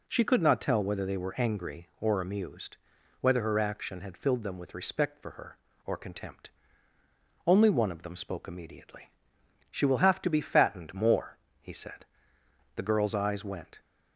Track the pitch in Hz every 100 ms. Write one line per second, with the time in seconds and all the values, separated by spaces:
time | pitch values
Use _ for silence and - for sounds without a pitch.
0 | _ - 214 233 160 123 - 117 98 101
1 | 95 98 92 113 117 104 87 78 - _
2 | 110 101 90 101 82 82 - - _ _
3 | _ _ 127 127 110 107 104 104 - 90
4 | 98 95 139 123 104 90 87 90 - -
5 | 147 _ 85 - - - _ _ - 92
6 | 95 87 87 - - _ _ _ _ _
7 | _ _ _ _ - 196 220 147 104 85
8 | 85 87 - 90 - 87 80 78 - -
9 | - _ _ _ _ _ _ - 139 127
10 | 190 180 175 151 - 156 120 95 82 95
11 | 113 104 - - _ _ - 87 - -
12 | - _ _ _ _ _ _ - 98 107
13 | 104 101 101 104 101 92 80 - _ _
14 | _